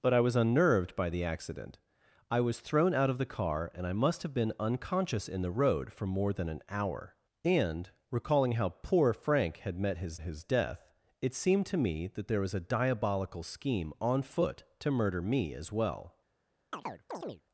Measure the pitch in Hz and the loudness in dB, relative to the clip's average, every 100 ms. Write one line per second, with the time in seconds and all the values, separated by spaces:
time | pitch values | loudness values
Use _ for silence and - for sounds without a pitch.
0 | 127 123 120 120 113 127 175 107 87 - | 4 4 4 4 4 6 6 4 2 -2
1 | 87 87 85 80 - 78 - - _ _ | -2 0 -2 -4 -6 -10 -12 -16 _ _
2 | _ _ _ 120 120 117 - 151 180 135 | _ _ _ 0 0 -2 0 2 4 4
3 | 135 127 131 - 87 76 85 - 90 98 | 2 0 -4 -2 -2 0 -4 -4 -2 2
4 | 139 170 165 127 110 - 107 123 - 185 | 0 0 -4 0 0 0 -2 -2 -2 -2
5 | 185 107 - 92 90 101 139 80 65 - | -2 -4 -4 -4 -2 2 2 2 -4 -6
6 | 98 95 101 98 82 78 - 101 101 69 | -4 0 0 0 -4 -4 -6 -4 -4 -4
7 | 90 _ _ _ 170 180 90 80 90 _ | -10 _ _ _ 0 2 2 -2 -8 _
8 | _ 120 - 147 127 117 95 - - 180 | _ -6 2 2 4 2 0 -4 0 4
9 | 135 104 - 147 87 - - 87 101 85 | 4 2 2 2 2 -2 -8 -2 -2 -2
10 | 87 80 82 78 - 127 67 - _ _ | -6 -6 -8 -8 0 0 0 -6 _ _
11 | _ _ 131 - 185 196 190 180 107 78 | _ _ -6 -2 2 2 2 0 0 0
12 | 87 - 101 107 95 92 87 113 131 117 | -4 -6 -2 0 0 -4 -2 0 0 0
13 | 107 98 95 87 80 - 139 110 78 - | 0 -2 -4 -8 -12 -8 -2 -2 -2 -2
14 | 117 135 135 - 170 - - _ 147 131 | 0 0 -2 -2 -2 -4 -18 _ -2 2
15 | 104 90 90 135 80 62 92 104 110 53 | 2 0 0 0 0 -6 -6 -2 -2 -4
16 | 62 _ _ _ _ _ _ - - 185 | -12 _ _ _ _ _ _ -10 -10 -12
17 | _ - 226 92 _ | _ -10 -8 -12 _